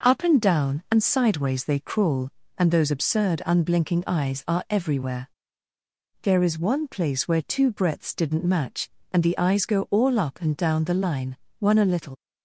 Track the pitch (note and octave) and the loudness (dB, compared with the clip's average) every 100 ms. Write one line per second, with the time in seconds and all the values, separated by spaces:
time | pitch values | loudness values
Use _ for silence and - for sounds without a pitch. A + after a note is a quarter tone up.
0 | B3 C4 F4 C#4+ G#3 E3 C#3 C#3+ - A3+ | 2 2 2 4 4 2 0 -4 0 0
1 | - C4+ A#3+ D#3 C#3 C3 - C#3+ - - | 0 0 0 0 -2 -2 -2 -4 -2 -2
2 | F#3 C3 C3 - - - F3+ E3 D3 C#3+ | 0 0 -4 -10 -20 0 2 2 2 -2
3 | - A3 G3+ E3 - F3 E3 F3 D#3+ F3 | -2 0 0 -2 0 0 2 0 0 -2
4 | - E3+ C3+ C3+ - E3+ - G#3 E3 C#3 | 0 -2 -2 -4 -4 -4 -2 -4 -2 -2
5 | B2+ B2+ B2+ _ _ _ _ _ _ _ | -2 -6 -10 _ _ _ _ _ _ _
6 | _ _ G3+ F#3 F3+ D#3+ F3 C#4+ D4+ - | _ _ 0 2 2 0 -2 -2 -4 -2
7 | D#3+ C3 - E3 - - C4+ - F3+ - | -2 -2 0 -2 -2 0 0 2 -2 -2
8 | - - D#3 D#3+ E3+ F3+ C3+ - - - | -10 -4 -2 0 0 0 -2 -6 -12 -14
9 | _ F3+ E3+ F3 F3+ G3 - G3 - G#3 | _ 0 2 0 0 0 0 -2 0 0
10 | C4 A#3+ D3 - D#3+ D3 E3 D#3+ D#3+ F3+ | 2 0 -2 -2 -4 0 0 0 0 0
11 | F#3+ C#3 C3 C3 - _ G3+ G#3+ G3 F3 | 0 -2 -4 -8 -18 _ 2 2 2 0
12 | C#3 C3+ _ _ | -4 -16 _ _